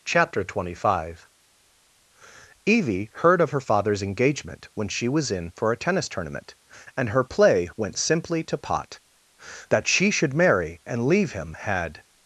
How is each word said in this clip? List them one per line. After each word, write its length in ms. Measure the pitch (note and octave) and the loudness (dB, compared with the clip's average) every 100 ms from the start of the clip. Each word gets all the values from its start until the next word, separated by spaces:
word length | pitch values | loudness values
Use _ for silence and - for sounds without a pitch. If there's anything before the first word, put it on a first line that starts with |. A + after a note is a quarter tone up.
Chapter 400 | - E3+ E3 A2 | 0 0 2 -2
twenty 520 | F#2 - F2 F2 A2 | -4 -4 -6 0 0
five 340 | F#2 D#2+ E2+ _ _ _ _ _ _ _ _ _ _ - - - _ | 0 -4 -12 _ _ _ _ _ _ _ _ _ _ -20 -20 -20 _
Evie 460 | - A#3 D3 F#2 G#2+ | 2 2 2 -2 -4
heard 260 | - E3 F3+ | 2 4 4
of 120 | D3 | 2
her 100 | C#3+ | 0
father's 400 | - G#2+ G#2 G2+ | 2 2 2 -2
engagement 680 | G2+ G2 B2+ D3 E2 - - | -2 0 0 0 -10 -16 -12
when 140 | - G#2 | -8 -6
she 200 | - A#2 | -4 -2
was 220 | D#3 B2+ | -2 -2
in 220 | F#2+ F2 | -4 -6
for 160 | - A2 | -2 -2
a 60 | A#2+ | 0
tennis 320 | - F#3 - | -2 -2 -4
tournament, 460 | - D#2 C#2 - - _ - - - | -8 -8 -10 -12 -20 _ -20 -10 -4
and 120 | A#2+ | 0
her 140 | C3 | 0
play 460 | B2+ - G3+ G#2 F2 - | 0 4 6 6 0 -4
went 220 | G#2 - | -6 -4
simply 440 | - D#3+ - E3 | 0 -2 0 -6
to 120 | D#3+ D3+ | -4 -8
pot. 420 | - D#2 - - _ _ _ _ - - - | -2 -4 -4 -18 _ _ _ _ -20 -18 0
That 180 | A2 - | 0 2
she 220 | - G3 | 2 2
should 240 | - D#3 | 2 0
marry 480 | C#3+ F3 G2+ D#2+ E2+ | 4 4 4 0 -8
and 200 | - B2 | -8 -2
leave 280 | B2 G3 F#3+ | 2 2 0
him 240 | G2 D#2 | -4 -10
had 500 | E2 - F#2+ E2 D2 _ _ | -8 -4 -2 -4 -10 _ _